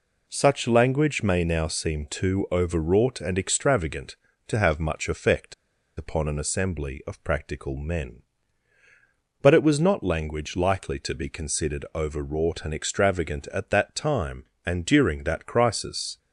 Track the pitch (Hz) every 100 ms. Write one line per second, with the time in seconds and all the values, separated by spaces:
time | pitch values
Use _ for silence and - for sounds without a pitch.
0 | _ _ _ - 143 - 120 117 127 135
1 | 151 - 104 90 85 82 80 - 82 76
2 | 76 - 95 98 - 90 87 85 78 98
3 | 127 - 80 92 92 - 147 127 78 73
4 | 64 - _ _ - 113 92 78 80 -
5 | - 80 113 85 _ - _ _ _ -
6 | - 80 76 73 73 - 95 71 69 65
7 | - - - 71 - 71 - 67 76 85
8 | 65 60 _ _ _ _ _ _ _ _
9 | _ _ _ _ 139 156 151 143 175 202
10 | 95 80 78 78 76 92 90 95 - 69
11 | - 69 73 - 76 - 78 71 - 80
12 | 76 73 69 76 82 78 - 78 - -
13 | 98 90 76 73 - 98 - 101 - -
14 | 156 135 71 64 - _ - 90 85 147
15 | 110 73 71 80 - 117 120 - - -
16 | - - _